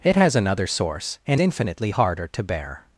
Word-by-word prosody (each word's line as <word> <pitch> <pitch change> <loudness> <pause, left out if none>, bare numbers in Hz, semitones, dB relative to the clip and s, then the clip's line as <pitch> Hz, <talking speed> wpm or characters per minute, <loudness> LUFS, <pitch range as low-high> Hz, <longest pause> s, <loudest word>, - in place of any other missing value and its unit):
It 185 +2 +5
has 185 -7 +6
another 100 -4 +1
source - - -3
and 140 0 +3
infinitely 160 - 0
harder 90 -3 +1
to 120 - -6
bear. 75 - -7
100 Hz, 180 wpm, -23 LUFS, -, -, has